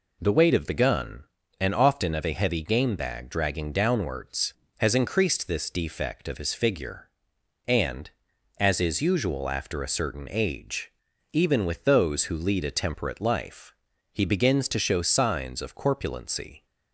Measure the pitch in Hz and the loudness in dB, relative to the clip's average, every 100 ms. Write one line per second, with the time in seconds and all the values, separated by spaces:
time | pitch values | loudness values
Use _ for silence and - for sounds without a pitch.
0 | _ _ 92 117 170 113 71 76 127 80 | _ _ 2 4 6 4 0 2 2 2
1 | 57 55 - _ _ _ 95 92 139 - | -4 -12 -18 _ _ _ -2 4 4 4
2 | 87 80 82 76 95 82 78 113 131 92 | -2 0 -2 0 0 -2 0 0 0 -2
3 | 65 57 64 85 76 73 76 76 110 120 | -6 -8 -6 -2 -2 -2 -4 0 0 0
4 | 76 65 - - - _ _ _ 110 123 | -2 -8 -10 -6 -6 _ _ _ 2 2
5 | 123 - 190 - - 80 - 87 82 - | 2 2 2 0 -2 -4 -2 -4 -4 -4
6 | 67 - - 67 - - 117 87 64 50 | -6 -6 -10 -6 -6 0 -2 0 -10 -12
7 | - _ _ _ _ _ - 123 76 64 | -20 _ _ _ _ _ 0 2 2 -4
8 | - _ _ _ _ _ 101 92 87 76 | -12 _ _ _ _ _ 2 4 0 2
9 | 160 180 104 67 67 67 - 71 65 - | 0 0 0 -2 -4 -4 -6 -6 -4 -2
10 | 76 71 69 107 104 69 - - - _ | -4 -4 -6 -2 -2 -4 -8 -10 -10 _
11 | _ _ _ 151 170 131 90 85 - 139 | _ _ _ 0 2 2 2 0 4 4
12 | 85 71 - 80 90 98 73 - 87 73 | 4 0 -2 -2 0 0 0 -2 -4 -4
13 | 67 - 110 98 55 - - _ _ _ | -6 -2 -2 -2 -4 -16 -20 _ _ _
14 | _ - 92 92 123 139 131 113 - 90 | _ -2 0 4 4 4 0 -2 0 0
15 | 85 - 123 80 65 64 65 - 139 135 | 2 2 2 0 -4 -8 -10 -2 -2 0
16 | 73 62 57 - - - _ _ _ | -4 -6 -8 -10 -10 -16 _ _ _